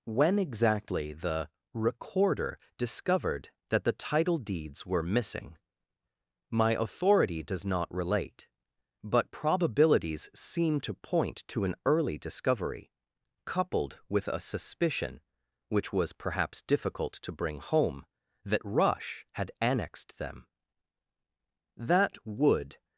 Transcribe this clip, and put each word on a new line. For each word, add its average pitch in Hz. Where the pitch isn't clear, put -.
When 147
exactly 107
the 80
Recorder 113
discovered 117
that -
the 113
title 160
deeds 85
were 87
missing 87
my 113
authority 113
does 87
not 92
relate, 87
but 110
probabilities 139
seem 160
to -
point -
to 107
an 95
early 139
discovery, 85
coupled 98
with 101
a -
suspicion, -
which 104
was 90
perhaps 85
difficult 98
to -
bring 78
home, 87
that 101
Rush 135
had 95
annexed 117
them. 67
That 165
would 104